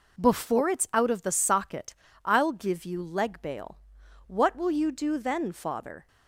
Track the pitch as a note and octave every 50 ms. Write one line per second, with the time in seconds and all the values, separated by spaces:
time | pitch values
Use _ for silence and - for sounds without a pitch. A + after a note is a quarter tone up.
0 | _ _ _ - F#3 B3 A3 - - - A#3+ A#3+ C#4 F4 F#4+ - - - - A3+
1 | A#3+ A#3+ A#3 G3 - F#3+ F3 - - - G3 F#3+ G3+ _ - C#3+ - - - _
2 | _ _ _ - _ F3+ G#3 A#3+ D4 D#4+ C4 F#3 - G3 F3+ E3+ - F3 F3+ F3
3 | F3+ E3 E3 G3 A3 A#3 F#3+ - - D3+ C3+ G#2 - - - - - - - -
4 | - - - - - - F#3 G3 C4+ F#4 - B3+ F4 F4+ D#4 D4 D#4 D#4 C4 -
5 | D4 D4+ D4+ C#4 A3+ B3+ C#4 E4 E4 G3 F3 - - E3 C3+ A2+ - - D#2+ -
6 | - _ _ _ _